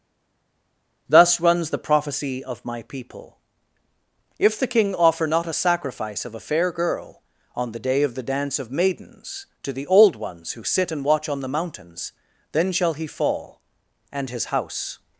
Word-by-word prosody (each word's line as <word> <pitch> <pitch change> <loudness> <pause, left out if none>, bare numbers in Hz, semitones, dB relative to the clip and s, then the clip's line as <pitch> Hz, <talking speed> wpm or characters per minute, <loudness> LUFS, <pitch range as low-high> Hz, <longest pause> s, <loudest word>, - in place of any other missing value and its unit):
Thus 175 0 +8
runs 170 -2 +2
the - - -3
prophecy 145 -3 -1
of 125 -2 -9
my 120 -1 -6
people: 130 0 -13 1.0
'If 215 +1 +3
the 260 - +1
king 210 -5 +1
offer 165 -1 +3
not 165 +2 0
a 165 - -4
sacrifice 140 - -1
of 120 - -10
a 115 - -9
fair 170 +4 0
girl, 170 0 -4 0.3
on 125 -2 -3
the 115 +2 -10
day 130 +2 +2
of 135 -4 0
the 130 - -6
dance 140 +2 -2
of 130 -3 -8
maidens, 190 - -3 0.2
to 135 - -4
the 135 +2 -6
Old 195 0 +7
Ones 85 -2 -7
who 115 - -13
sit 185 -3 +1
and 145 -3 -4
watch 155 +1 +2
on 140 -2 -3
the 130 - -5
mountains, 130 - -6 0.4
then 170 +5 +1
shall 175 -2 +1
he 160 +1 -6
fall, - - -3 0.5
and 140 -2 -5
his 120 -1 -3
house. - - -4
150 Hz, 175 wpm, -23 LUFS, 130-170 Hz, 1.0 s, Thus